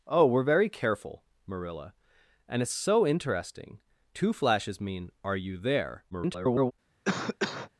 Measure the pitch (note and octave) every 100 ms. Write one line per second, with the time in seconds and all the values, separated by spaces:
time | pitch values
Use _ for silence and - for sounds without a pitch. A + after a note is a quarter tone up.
0 | - D#3 C#3+ B2 C3 D#3+ G#3 - A#2 G#2
1 | D2+ - _ _ - F#2 F2 D#2+ C#2+ _
2 | _ _ _ _ _ A#2+ B2 - - A3
3 | E3 D#3+ C3+ F#2 - - - - _ _
4 | _ - G3+ A3 B2+ G#2+ - F#2+ G2+ F#2
5 | F2+ _ G2+ G2 F#2 F#2 A2 C#3 D2 A#1+
6 | _ F2 E3 F3+ C3 B2 B2+ - _ _
7 | - - - - - - -